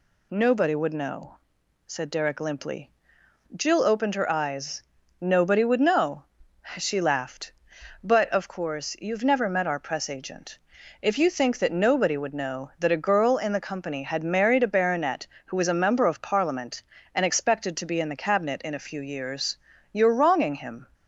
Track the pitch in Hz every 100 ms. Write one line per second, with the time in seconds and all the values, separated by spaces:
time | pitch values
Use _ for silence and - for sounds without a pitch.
0 | _ _ _ 190 240 226 160 151 160 156
1 | 135 - - - _ _ _ _ _ -
2 | 151 160 151 139 156 143 - 131 - _
3 | _ _ _ _ _ 185 202 226 - 214
4 | 214 196 - 156 147 139 143 - _ _
5 | _ _ 180 180 175 202 233 247 302 359
6 | 156 147 _ _ - _ - - - 202
7 | 165 135 127 - - _ _ - - -
8 | 185 226 202 196 - - 165 151 147 -
9 | 208 226 254 277 214 185 180 143 - 160
10 | - 135 135 - - - _ - - -
11 | 208 214 349 - 262 240 180 170 214 277
12 | 185 147 143 143 135 131 139 _ 170 165
13 | 175 202 226 247 214 202 - 190 175 139
14 | 139 160 160 185 208 254 233 190 180 175
15 | 147 127 - - - 185 175 175 190 247
16 | 208 151 - 202 170 131 123 - _ -
17 | _ 185 185 175 240 214 190 160 170 165
18 | 156 147 202 202 156 135 156 147 - 151
19 | 139 139 131 135 - - _ - _ 208
20 | 226 233 302 370 175 143 123 117 131 _